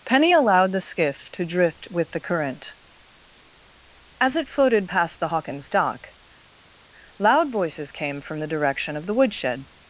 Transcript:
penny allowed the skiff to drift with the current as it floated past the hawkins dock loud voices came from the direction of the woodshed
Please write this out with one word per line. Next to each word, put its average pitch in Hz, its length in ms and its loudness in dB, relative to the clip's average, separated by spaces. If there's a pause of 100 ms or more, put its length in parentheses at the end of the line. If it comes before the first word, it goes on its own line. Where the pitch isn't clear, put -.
penny 302 300 4
allowed 196 400 6
the 190 80 0
skiff - 520 -2
to 180 120 -6
drift 170 480 0
with 170 200 -2
the 160 100 -6
current 151 520 -4 (1400)
as 262 200 0
it 302 100 -4
floated 233 400 0
past 175 340 -2
the 160 100 -4
hawkins 156 420 -6
dock 151 440 -2 (1040)
loud 262 360 2
voices 160 400 -4
came 143 260 -6
from 156 220 -8
the 151 100 -6
direction 147 460 -2
of 156 100 -8
the 208 60 -4
woodshed 139 500 0 (260)